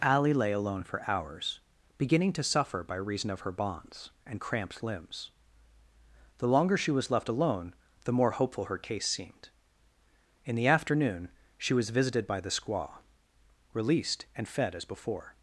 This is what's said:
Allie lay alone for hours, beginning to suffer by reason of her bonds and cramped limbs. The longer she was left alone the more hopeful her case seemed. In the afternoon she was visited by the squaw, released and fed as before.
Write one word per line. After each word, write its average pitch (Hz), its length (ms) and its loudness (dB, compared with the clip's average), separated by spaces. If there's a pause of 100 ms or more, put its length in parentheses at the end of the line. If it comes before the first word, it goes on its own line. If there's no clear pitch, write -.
Allie 143 300 4
lay 113 180 2
alone 101 320 -2
for - 240 -8
hours, 80 520 -4 (400)
beginning 160 340 4
to 151 100 -4
suffer 131 400 0
by 92 120 -6
reason 101 340 -2
of 95 120 -4
her 98 100 -4
bonds - 580 -4 (160)
and - 160 -8
cramped - 400 -4
limbs. 98 480 -8 (1080)
The 123 80 0
longer 160 280 4
she - 160 0
was 135 200 0
left 117 180 2
alone 113 460 0 (300)
the 123 80 2
more 123 180 4
hopeful 127 340 0
her 95 140 -4
case - 280 -6
seemed. - 420 -8 (920)
In 117 120 -2
the 117 120 4
afternoon 139 600 4 (280)
she - 160 0
was 113 160 2
visited 120 360 2
by 98 140 -2
the 92 80 -8
squaw, 90 440 -4 (840)
released 117 520 0 (100)
and 113 120 -6
fed 104 260 -2
as 85 120 -10
before. - 580 -8